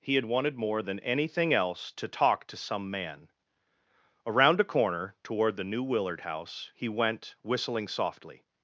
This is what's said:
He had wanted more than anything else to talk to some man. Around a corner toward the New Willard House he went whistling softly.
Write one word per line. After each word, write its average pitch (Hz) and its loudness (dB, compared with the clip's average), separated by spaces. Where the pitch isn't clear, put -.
He 139 0
had 131 4
wanted 131 0
more 110 0
than 98 -4
anything 151 0
else 90 0
to - -8
talk - 2
to - -14
some 101 -6
man. 82 -8
Around 135 6
a - 4
corner 98 0
toward 110 0
the 98 -4
New 110 -4
Willard 101 -2
House 82 -10
he 120 -8
went 113 -2
whistling 117 -2
softly. - -6